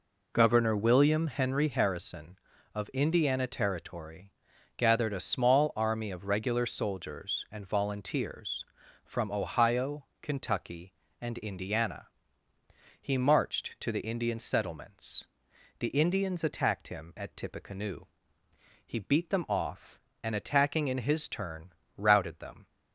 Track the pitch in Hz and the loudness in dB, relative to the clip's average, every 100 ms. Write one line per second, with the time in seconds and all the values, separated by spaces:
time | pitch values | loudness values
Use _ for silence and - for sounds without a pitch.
0 | _ _ _ - 113 120 117 104 113 127 | _ _ _ 4 6 6 4 2 6 6
1 | 147 156 160 - 131 135 151 131 104 90 | 6 4 0 0 0 0 0 2 0 0
2 | - 82 78 92 _ _ _ 107 104 127 | -6 -8 -12 -20 _ _ _ -8 -4 0
3 | 151 165 147 131 127 - 104 90 - 85 | 2 2 2 0 -2 0 -2 -2 -8 -12
4 | 80 82 101 _ _ _ _ - 117 113 | -12 -14 -18 _ _ _ _ 0 2 4
5 | 113 98 - - 123 139 151 - 110 110 | 2 0 -2 2 4 4 2 0 0 0
6 | 107 90 95 104 117 120 120 - 107 95 | -4 -4 -2 0 0 0 0 0 -2 -4
7 | 82 73 - - - 107 98 104 104 104 | -8 -10 -6 -8 -8 -12 -2 0 0 -4
8 | - 143 95 - - - - _ - - | -4 -2 -2 -6 -8 -10 -12 _ -20 -20
9 | _ - 107 104 90 - 117 123 135 147 | _ -4 0 -2 0 4 4 4 -2 -6
10 | _ _ - 139 - 101 - 87 90 _ | _ _ -6 -4 0 -2 -2 -12 -12 _
11 | _ _ 120 113 107 92 92 107 113 - | _ _ -6 -4 -6 -4 -2 0 0 -4
12 | - _ _ _ _ _ _ _ - _ | -14 _ _ _ _ _ _ _ -20 _
13 | - 131 127 147 87 - - - - 107 | -4 0 4 4 2 -6 -8 -8 -4 -4
14 | 110 117 117 117 - 120 98 78 71 _ | -4 -2 -2 -2 0 0 0 -6 -12 _
15 | - - - _ _ _ - _ - 139 | -6 -6 -6 _ _ _ -20 _ -2 2
16 | 170 190 190 180 156 - 127 98 - 82 | 2 2 -2 -2 -2 0 0 0 -6 -10
17 | 80 - 101 - 95 - - 98 104 85 | -10 -10 -10 -8 -8 -8 -8 -6 -6 -8
18 | - _ _ _ _ _ _ - _ 113 | -14 _ _ _ _ _ _ -20 _ -8
19 | - 147 175 190 - 98 80 95 - - | 2 0 2 -2 0 0 -2 -6 -18 -20
20 | _ _ 113 107 - 143 143 160 143 131 | _ _ -4 -4 2 2 2 0 -2 -2
21 | 117 156 - - 90 80 90 _ _ - | 0 0 -2 -4 -6 -8 -12 _ _ 0
22 | 107 104 90 - - - - _ _ | 6 6 4 -8 -14 -14 -20 _ _